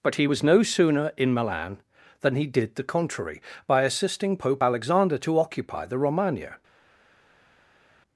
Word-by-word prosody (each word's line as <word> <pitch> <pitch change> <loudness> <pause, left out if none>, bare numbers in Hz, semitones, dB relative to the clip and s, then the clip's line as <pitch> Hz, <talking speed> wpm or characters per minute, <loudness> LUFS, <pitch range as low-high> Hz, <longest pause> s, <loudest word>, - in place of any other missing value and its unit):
But - - 0
he 145 - +3
was 145 -2 0
no 170 +9 +7
sooner 155 -7 +2
in 130 -1 +1
Milan 100 -5 -4 0.4
than 140 - +1
he 145 +3 -1
did 130 -5 -2
the 135 - -5
contrary 170 +1 -4 0.3
by 130 -1 +4
assisting 190 - -1
Pope 135 -6 -1
Alexander 130 - +2
to 160 0 +1
occupy 160 -5 -4
the 125 - -6
Romagna. 150 +8 -2
145 Hz, 145 wpm, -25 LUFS, 130-170 Hz, 0.4 s, no